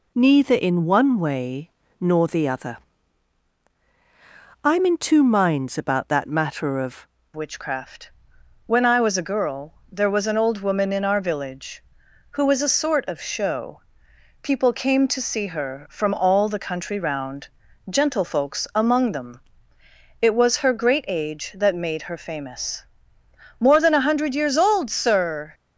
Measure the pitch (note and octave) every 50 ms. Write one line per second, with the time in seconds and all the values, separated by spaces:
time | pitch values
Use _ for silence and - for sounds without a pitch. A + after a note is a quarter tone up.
0 | _ _ _ B3 B3 C4+ C#4 C#4+ C4 - B3+ - - F#3 F3 F3 E3 D#3+ F#3+ G#3+
1 | C4+ C#4 B3 G#3 E3+ D3+ C#3 C3 B2 B2 B2+ C3+ D#3+ _ _ _ _ _ _ _
2 | F3+ F3 F3 E3+ E3+ E3 - E3 D3+ C3+ C3 - - B2 A2+ - _ _ _ _
3 | _ _ _ _ _ _ _ _ _ _ _ _ _ _ _ _ _ _ _ _
4 | _ _ _ _ _ - - - - - - _ - D4 D#4+ F#4 F#4 F4+ F4 -
5 | - - D#4 D4+ C#4 B3 A3 G3+ F#3+ F3 D#3 C#3 C3 B2 - - - - C3+ C3
6 | - _ D3 C#3+ - - D3+ D#3+ D#3 C#3+ - - D#3+ C#3+ C3+ C3+ C3 B2+ - -
7 | - _ _ _ _ _ - D#3 D#3 D3 - - - D#3 C3+ C3 B2 - - -
8 | - - _ _ _ _ _ - - - _ _ _ - A3 A#3+ B3 A#3+ A#3+ B3
9 | A#3 G#3+ F#3+ F#3 E3 D#3 G3 G#3+ F#3 D3+ C3+ C#3 C#3+ D#3 _ _ _ _ - F#3
10 | G#3 G3+ G3 G#3 G3 G#3+ G#3+ A3 A3 A3+ A3+ G3+ G3 G3 G3 G3 G3 G3 G3 G3
11 | G3 G3 G3+ G#3 F#3 F3+ D#3 C#3+ C#3 C3+ C3 C3+ - - - - _ _ _ -
12 | _ _ _ _ _ _ - - C#4+ C#4 C#4 B3 C#4+ C#4+ - - - D#4+ D#4+ C#4
13 | - - E3+ - - - - - G#3 F3+ D3 B2+ - - D3+ - _ _ _ _
14 | _ _ _ _ _ _ _ _ - - C#4 - C4 B3 A#3+ - - C4 C4+ C4+
15 | C4+ C4 - C4 B3 - - A3 G#3 F#3 E3 D#3 C#3+ C3+ C3 C#3 D3 - - -
16 | G#3+ G3+ G3 - F#3 F#3 F#3+ G3+ G#3 G#3+ G#3+ G3 - - F#3 F3+ - - G3+ G3+
17 | E3+ D3+ C#3 C#3 C3+ C3+ C3+ C#3+ - - _ _ _ - - _ _ F#3+ F3+ C4+
18 | D4 D4 - A3 F3 - - D3+ C#3+ C#3+ - - - - _ G#3+ A3 A#3 B3 B3+
19 | B3+ A3+ E3 C#3 B2 B2 A#2+ - _ - _ - _ _ _ _ - - - -
20 | - _ - - - A3+ G#3+ A#3 A#3+ A#3+ A#3 - - C4+ B3 G#3+ A#3 A#3+ C4+ D4+
21 | - - F#3+ E3 D3+ D3+ D#3 D3+ - - - F#3+ G3+ G3+ F3 F3 E3+ E3 D#3 D#3
22 | - - F3 D#3+ - - D#3+ D3+ C#3+ B2+ B2 - - - - - - _ _ _
23 | _ _ _ _ _ _ _ _ - - - _ A3+ C4 D4 D#4 D4+ E4 D4+ C#4+
24 | C4 C#4+ D#4 C#4 D4+ D4+ B3+ C#4+ D4+ D4 B3+ D4 F4+ G#4 G#4+ G4 D4+ A3 - -
25 | - B3 G#3+ F#3+ F3+ E3+ D#3 D3 D3+ D#3 - _ _ _ _